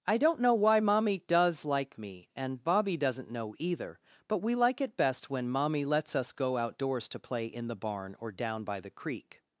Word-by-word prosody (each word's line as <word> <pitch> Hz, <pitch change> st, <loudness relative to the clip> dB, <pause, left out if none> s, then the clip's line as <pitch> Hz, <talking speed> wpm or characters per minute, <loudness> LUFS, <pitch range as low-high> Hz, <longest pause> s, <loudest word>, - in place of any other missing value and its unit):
I 210 Hz, +3 st, +4 dB
don't 315 Hz, +5 st, +4 dB
know 245 Hz, -1 st, +6 dB
why 220 Hz, 0 st, +6 dB
mommy 210 Hz, -1 st, +3 dB
does 170 Hz, -2 st, +4 dB
like 140 Hz, -2 st, -1 dB
me 95 Hz, -5 st, -12 dB
and 130 Hz, -2 st, -5 dB
Bobby 190 Hz, +2 st, +3 dB
doesn't 130 Hz, -5 st, -1 dB
know 115 Hz, -2 st, -5 dB
either, 175 Hz, +1 st, -4 dB, 0.3 s
but 215 Hz, -2 st, +1 dB
we 230 Hz, +5 st, 0 dB
like 245 Hz, +3 st, +3 dB
it 265 Hz, -5 st, -3 dB
best 130 Hz, -1 st, +1 dB
when 130 Hz, -2 st, -2 dB
mommy 145 Hz, +3 st, +1 dB
lets 150 Hz, +1 st, 0 dB
us 130 Hz, -2 st, -1 dB
go 130 Hz, -2 st, -1 dB
outdoors 125 Hz, +2 st, -2 dB
to -, -, -7 dB
play 120 Hz, -3 st, -4 dB
in 120 Hz, +1 st, -7 dB
the 120 Hz, -, -4 dB
barn 100 Hz, -2 st, -6 dB
or 115 Hz, -1 st, -7 dB
down 110 Hz, +2 st, -4 dB
by 100 Hz, -2 st, -4 dB
the -, -, -12 dB
creek. -, -, -9 dB
135 Hz, 215 wpm, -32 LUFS, -, 0.3 s, know